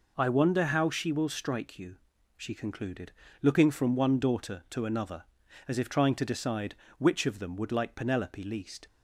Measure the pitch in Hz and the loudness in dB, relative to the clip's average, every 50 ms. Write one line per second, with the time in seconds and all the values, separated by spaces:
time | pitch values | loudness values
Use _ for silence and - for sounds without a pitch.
0 | _ _ _ - 131 127 123 135 151 175 185 185 175 147 143 160 160 160 - - | _ _ _ 0 0 4 4 6 6 6 4 2 2 2 2 2 2 0 0 -2
1 | - 170 147 147 156 147 - - - 151 131 113 - - - - 92 90 92 _ | -2 -2 0 0 0 -2 -4 -6 -4 -4 -4 -4 -6 -8 -12 -14 -14 -14 -14 _
2 | _ _ _ _ _ _ _ _ - - 107 - - 107 98 - 107 95 90 - | _ _ _ _ _ _ _ _ -10 -10 -8 -6 -6 -8 -6 -6 -8 -8 -8 -10
3 | 90 - - - - - - - - 143 139 170 156 151 143 - 139 123 123 127 | -14 -16 -16 -20 -20 -20 -12 2 2 4 6 8 6 6 6 2 2 2 2 2
4 | 135 131 135 127 135 131 123 110 - - 101 87 - _ - 127 110 110 110 113 | 4 2 4 4 4 2 0 0 -4 -8 -12 -12 -12 _ -6 -4 -2 -2 -2 -2
5 | 110 - 90 80 - _ _ _ _ _ - - - - 127 120 123 - - 147 | -4 -4 -8 -12 -12 _ _ _ _ _ -20 -16 -8 -4 -2 -2 -2 0 2 4
6 | 139 139 131 - 135 113 120 - - 127 117 110 104 101 - _ - - - _ | 4 4 2 0 -2 -2 -2 -4 -2 -4 -2 -2 -4 -6 -8 _ -20 -20 -10 _
7 | 123 165 180 - - 143 107 98 101 90 90 95 110 107 120 117 117 - _ - | 2 2 2 2 -2 -4 -4 -4 -8 -8 -6 -6 -4 -2 -2 -2 -2 -4 _ -6
8 | 120 123 131 123 98 - - 107 95 101 110 107 90 - - - - _ _ _ | -2 0 0 0 -2 -4 -8 -10 -8 -8 -8 -8 -10 -12 -16 -18 -18 _ _ _